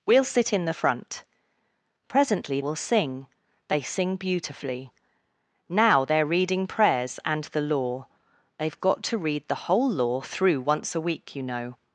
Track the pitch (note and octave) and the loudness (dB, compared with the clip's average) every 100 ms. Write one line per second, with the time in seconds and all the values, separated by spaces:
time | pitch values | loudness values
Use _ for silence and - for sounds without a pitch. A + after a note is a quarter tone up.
0 | - B3 C4 B3 A3+ G3 E3+ D#3+ C#3+ B2 | 6 4 4 0 2 0 0 0 0 0
1 | - - _ _ _ _ _ _ _ _ | -6 -16 _ _ _ _ _ _ _ _
2 | _ C4+ C#4 F#3+ C#3 C#3 C#3+ D#3 - A3+ | _ 2 2 0 0 -2 -2 -6 0 0
3 | C#3+ C3 C3+ _ _ _ _ D3+ C3 - | 0 -6 -12 _ _ _ _ -2 -2 -2
4 | F#3 F#3+ F#3+ F3+ - C3 C3+ B2+ C3 _ | -2 -2 -2 -2 -4 -8 -8 -8 -10 _
5 | _ _ _ _ _ _ _ F#3 A3+ C#3+ | _ _ _ _ _ _ _ 2 4 4
6 | C3+ D#3 D3+ E3+ F3+ F#3 F#3 - G3+ B2+ | 4 2 2 0 0 -2 -2 2 2 2
7 | B2+ - - D3+ D3+ D#3 D3 D3 B2+ B2+ | -4 -6 -4 -4 -2 -4 0 0 -2 -6
8 | B2+ _ _ _ _ - D#3 - F#3 - | -12 _ _ _ _ -6 -6 0 0 0
9 | - A3 D#3+ D3+ - C3+ - G3 C4+ E3 | -2 -2 -2 -4 -4 -6 2 2 2 2
10 | A#2+ B2+ - - F#3 C#3+ B2+ D3+ - E3 | 0 0 -6 0 2 2 0 -2 -2 -4
11 | E3 D#3+ - C#3+ B2+ B2 A#2+ B2 _ | -4 -6 -8 -8 -6 -6 -8 -12 _